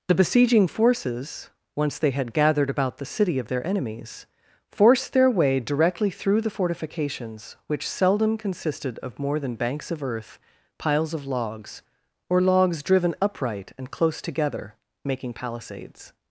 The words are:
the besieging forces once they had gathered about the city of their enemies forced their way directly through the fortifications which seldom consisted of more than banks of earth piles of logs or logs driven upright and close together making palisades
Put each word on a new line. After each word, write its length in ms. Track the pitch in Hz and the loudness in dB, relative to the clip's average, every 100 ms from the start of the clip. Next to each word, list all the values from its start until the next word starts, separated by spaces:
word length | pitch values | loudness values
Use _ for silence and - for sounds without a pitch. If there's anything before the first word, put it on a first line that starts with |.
| - | 2
the 80 | |
besieging 520 | 170 180 240 240 233 185 | 2 4 4 6 4 2
forces 800 | - 233 240 131 120 143 - - _ _ | 2 2 2 -2 -4 -8 -12 -18 _ _
once 220 | - 151 - | -2 -2 0
they 140 | 147 | -2
had 220 | 131 120 | 0 -2
gathered 360 | 151 151 147 135 | 2 2 2 0
about 280 | - 131 - | 0 -2 -4
the 80 | |
city 340 | 139 - 196 131 | -10 -2 0 0
of 80 | 120 | -2
their 180 | 127 | -4
enemies 600 | 160 202 120 - - - - _ _ _ _ | -2 -2 -2 -6 -12 -16 -20 _ _ _ _
forced 420 | - 214 254 - | 4 6 6 2
their 160 | 262 262 | 4 4
way 300 | 208 139 135 | 4 2 2
directly 500 | 117 147 170 - 208 | 0 2 2 2 -2
through 320 | - 196 208 | 0 0 2
the 80 | 214 | 0
fortifications 1040 | - 175 170 151 - 147 - 117 107 - - _ | -2 -2 -2 -6 -4 -4 -4 -8 -10 -16 -20 _
which 220 | 151 - | -4 -4
seldom 480 | - 185 202 220 220 | 2 2 4 2 0
consisted 640 | 202 185 165 139 135 117 | -4 -4 -6 -4 -6 -6
of 200 | 131 - | -10 -4
more 200 | 139 147 | -4 -2
than 160 | 139 | -4
banks 360 | 113 120 147 - | -2 -4 -4 -6
of 120 | 160 | -4
earth 360 | 135 113 - - _ _ _ _ | -4 -4 -8 -20 _ _ _ _
piles 360 | 156 147 160 | 0 0 0
of 120 | 156 | -4
logs 560 | 139 127 113 110 107 - _ _ _ _ _ | -4 -2 -2 -6 -14 -18 _ _ _ _ _
or 120 | 180 | 2
logs 420 | 185 185 185 160 | 4 4 4 0
driven 320 | - 185 170 - | 2 2 2 0
upright 500 | 202 - 123 104 95 - | -2 -2 -4 -4 -8 -12
and 140 | - | -12
close 300 | - 160 - | 0 0 0
together 540 | - 147 151 - 107 _ _ _ | -6 -2 -2 -4 -10 _ _ _
making 280 | 135 131 127 | -4 -4 -6
palisades 760 | 113 123 117 - 101 107 - - _ _ | -6 -6 -6 -8 -12 -12 -16 -20 _ _